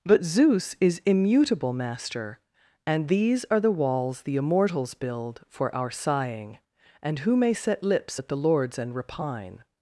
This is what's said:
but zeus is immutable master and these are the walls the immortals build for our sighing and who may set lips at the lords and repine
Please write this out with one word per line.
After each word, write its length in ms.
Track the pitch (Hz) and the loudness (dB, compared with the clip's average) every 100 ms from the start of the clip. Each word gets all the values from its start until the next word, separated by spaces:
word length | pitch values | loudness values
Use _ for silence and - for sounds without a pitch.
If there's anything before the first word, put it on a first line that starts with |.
but 200 | 180 208 | 4 4
zeus 520 | 170 185 311 196 - - | 4 4 6 4 -2 0
is 200 | 185 170 | 2 2
immutable 680 | - 190 196 254 294 175 127 | 2 2 4 4 2 0 -2
master 680 | 123 123 120 - 120 107 - _ _ _ _ - | -2 -6 -6 -8 -8 -8 -12 _ _ _ _ -2
and 200 | 160 151 | -2 2
these 380 | 196 220 247 - | 2 2 0 0
are 80 | 214 | 2
the 120 | 220 | 2
walls 520 | 180 139 131 127 127 | 2 2 0 -2 -6
the 120 | - | -4
immortals 580 | 139 143 180 196 165 123 | -2 2 2 2 0 -6
build 460 | - 127 120 120 117 _ | -6 -6 -6 -8 -12 _
for 260 | - 131 | -6 -4
our 160 | 127 123 | -2 -6
sighing 680 | - - 139 131 110 107 - _ _ _ _ | -4 -2 -2 -2 -8 -12 -18 _ _ _ _
and 180 | 147 151 | -6 -2
who 180 | 170 247 | 0 2
may 160 | 240 | 2
set 300 | 220 - 202 | 0 -2 -2
lips 360 | 196 190 - - | 0 -2 -2 -12
at 120 | - | -6
the 80 | 139 | -2
lords 420 | 156 156 127 123 | 2 2 0 -4
and 160 | 120 | -6
repine 720 | 123 - - 143 117 95 - _ _ | -8 -10 -8 -6 -8 -10 -16 _ _